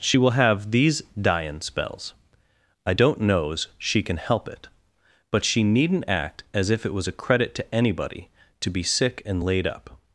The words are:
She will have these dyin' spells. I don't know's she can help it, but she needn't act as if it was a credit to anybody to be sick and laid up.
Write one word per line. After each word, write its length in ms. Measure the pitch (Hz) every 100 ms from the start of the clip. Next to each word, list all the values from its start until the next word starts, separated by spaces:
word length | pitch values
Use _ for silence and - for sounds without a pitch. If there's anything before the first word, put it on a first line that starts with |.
She 140 | - 135
will 140 | 127
have 400 | 123 120 104 104
these 320 | 117 156 147 - -
dyin' 400 | 98 85 78 76
spells. 540 | - - 64 - - _ _ _ _ _ _ _ -
I 80 |
don't 280 | 92 120 -
know's 480 | 104 92 76 82 - _
she 240 | - 110
can 140 | 98 82
help 300 | - 117 -
it, 200 | - - _ _ _ _ _ _
but 120 | 107
she 200 | - 117
needn't 440 | 104 113 165 185 -
act 360 | 92 76 - -
as 160 | 104 98
if 160 | 110 107
it 80 |
was 140 | 98 92
a 40 |
credit 440 | - - 123 120 -
to 180 | -
anybody 560 | 113 120 85 71 - - _ _ _
to 100 | -
be 140 | 90
sick 400 | 87 - 127 - 107
and 160 | 92
laid 260 | 87 95 85
up. 320 | - - - _